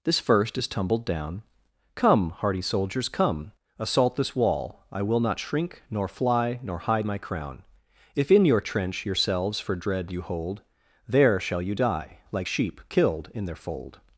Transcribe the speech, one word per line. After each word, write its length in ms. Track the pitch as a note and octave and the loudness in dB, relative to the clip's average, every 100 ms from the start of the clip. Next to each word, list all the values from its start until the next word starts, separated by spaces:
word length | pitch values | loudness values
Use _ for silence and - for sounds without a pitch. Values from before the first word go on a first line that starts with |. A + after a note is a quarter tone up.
this 160 | - E3 | 0 0
first 380 | - G#2+ A2+ - | 4 2 2 -4
is 100 | - | -6
tumbled 380 | - F#2 A#2 | -4 -2 -2
down, 380 | A#2 E2 D2+ F#2 - _ _ _ _ | -2 -4 -4 -8 -12 _ _ _ _
Come, 380 | - A#3 C3+ E2+ | 0 4 4 2
hardy 300 | - G#2 F#2+ | -2 -2 -2
soldiers, 480 | - G#2 F#2+ C3 - | -2 -2 -2 -4 -6
come, 420 | - F#3 D#2 A2 _ _ - | 0 0 0 -8 _ _ -10
assault 380 | A2 - B2 | -2 2 2
this 200 | C3 C3 | 2 -2
wall, 500 | B2+ A2 D2 B1+ - _ | 2 2 0 -4 -12 _
I 100 | G2 | -4
will 160 | G2+ A#2 | 0 2
not 200 | A#2 - | 2 -2
shrink, 440 | - D3 F3 - _ | -2 -2 -2 -8 _
nor 180 | G#2+ F#2+ | -4 -4
fly, 520 | - B2 A#2+ A#2+ A#2+ | 0 2 2 0 -4
nor 160 | A#2 F2 | -6 -6
hide 260 | - A2 | 0 0
my 160 | G#2+ G2+ | 0 -6
crown, 460 | - E2 D2 B1+ - _ _ _ _ | -6 -6 -6 -12 -20 _ _ _ _
If 160 | - C#3+ | -4 4
in 140 | G3+ | 6
your 160 | F3+ A2 | 8 4
trench 440 | - G#2+ F#2 - | 2 -2 -2 -4
yourselves 540 | G#2 F#2+ - F#2 F#2+ G#2 | -4 -2 0 0 -2 -4
for 160 | - | -4
dread 380 | F#2 G2+ F#2+ F2 | -4 -2 -2 -2
you 80 | F2+ | -6
hold, 420 | - E2+ E2+ G2+ _ _ _ _ - | -4 -4 -4 -8 _ _ _ _ 0
There 320 | C3 C3+ F#2+ | 6 6 4
shall 220 | - F2+ | -2 -4
you 120 | F2+ | -2
die 460 | G2+ B2 D#2+ D2+ - _ | 0 0 0 -6 -16 _
like 180 | G2+ F2+ | -6 -4
sheep 340 | - G#2 - - | -2 -2 -4 -2
killed 420 | - C#3 D#2+ - | 2 2 0 -8
in 100 | A#2 | -8
their 120 | F#2+ D#2 | -6 -6
fold." 440 | - D2 C2 - _ | -8 -8 -10 -16 _